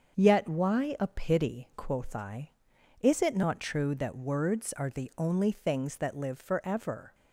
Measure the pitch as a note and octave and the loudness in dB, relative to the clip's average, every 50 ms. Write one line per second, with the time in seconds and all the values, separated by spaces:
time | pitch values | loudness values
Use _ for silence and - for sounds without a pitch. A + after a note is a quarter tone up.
0 | _ _ _ F#3+ F#3+ G#3 G#3 G3+ - - D#3 E3 F#3 F#3+ G#3+ B3 C#4 D4 D4 - | _ _ _ 6 8 8 8 6 4 0 -2 0 2 2 2 0 0 -2 -2 -4
1 | G3 - _ - - - D#3+ E3 D#3 A#2 A#2+ A#2+ C3 _ _ - - - C#3+ B2+ | -4 -4 _ -6 2 2 4 4 4 0 -2 -8 -14 _ _ -10 -4 -4 -4 -4
2 | A#2+ - - A2+ G2+ G2 G#2 A#2+ D3 - _ _ _ _ _ _ _ _ _ - | -4 -6 -8 -8 -8 -6 -8 -10 -10 -12 _ _ _ _ _ _ _ _ _ 2
3 | - B3+ D#4 - F4+ D#4+ A#3+ F#3+ F#3+ E3 - - - - - D3+ C#3+ C#3+ D3 C3+ | 4 4 4 4 2 0 2 2 2 2 0 -2 -6 -4 -2 -2 0 0 -2 -2
4 | C3+ A#2 - B2+ B2+ C#3 C#3 C#3+ D3+ F3 G#3+ A3+ - - - - C#3+ C3+ - - | -4 -6 -6 -8 -4 -2 -2 0 0 0 -2 -2 -4 -8 -6 -6 -6 -6 -4 -6
5 | C3 - _ - E3 E3 F3 F#3 G3 G#3+ G3+ - - E3 C#3+ C3+ C3 C#3+ - - | -8 -8 _ -4 -2 0 0 2 2 0 0 0 -2 -2 0 0 -2 -4 -4 -4
6 | D#3 C3+ - C#3+ C#3+ C3+ B2+ - - - F#3 F3+ - F#3 G3 A3 - - A#2 A2+ | -6 -6 -4 -4 -6 -6 -6 -8 -4 -4 -4 -2 -2 -4 -6 -4 -4 -6 -8 -8
7 | B2+ - _ _ _ _ | -10 -20 _ _ _ _